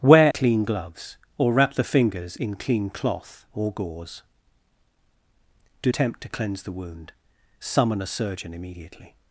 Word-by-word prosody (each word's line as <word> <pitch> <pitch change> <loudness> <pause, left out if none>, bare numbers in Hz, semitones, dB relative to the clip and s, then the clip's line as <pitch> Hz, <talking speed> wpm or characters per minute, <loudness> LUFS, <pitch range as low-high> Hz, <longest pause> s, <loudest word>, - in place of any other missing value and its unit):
Wear 155 +2 +10
clean 115 -7 +2
gloves 85 -7 -6 0.2
or 120 - +3
wrap 140 +1 +5
the 130 - +1
fingers 100 -10 +1
in 105 -4 -5
clean 105 -2 -2
cloth - - -5
or 105 0 -3
gauze. 85 -4 -9 1.6
Do 125 - +3
attempt 125 -1 0
to - - -11
cleanse 100 -4 -5
the 95 - -8
wound. 85 -3 -12 0.5
Summon 110 -4 +1
a - - -6
surgeon 95 -5 -5
immediately. 90 -1 -14
105 Hz, 140 wpm, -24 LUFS, 90-120 Hz, 1.6 s, Wear